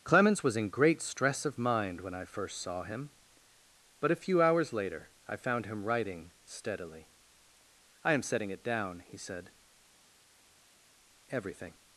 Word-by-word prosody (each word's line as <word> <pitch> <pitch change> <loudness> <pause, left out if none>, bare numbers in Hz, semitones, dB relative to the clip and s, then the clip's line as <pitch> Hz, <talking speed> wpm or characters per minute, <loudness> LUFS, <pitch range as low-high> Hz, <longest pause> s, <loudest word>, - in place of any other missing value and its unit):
Clemens 195 +4 +8
was 130 -5 +2
in 105 -2 0
great 150 - +5
stress 135 +3 +1
of 140 -5 -3
mind 110 -7 0
when 95 -1 -8
I 90 0 -7
first - - -7
saw 90 0 -5
him, 135 +10 -9 0.9
but 150 - +2
a 170 - +5
few 175 +1 +3
hours 165 -3 +5
later 100 -5 -5 0.2
I - - -4
found 120 -4 -2
him 105 -1 -7
writing 100 -7 -2
steadily. 80 -1 -9 0.9
"I - - +5
am - - +2
setting 105 -2 -2
it 95 - -10
down," 105 -7 -2
he 90 - -18
said, - - -10 1.8
"everything. - - -7
115 Hz, 150 wpm, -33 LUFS, 95-145 Hz, 1.8 s, Clemens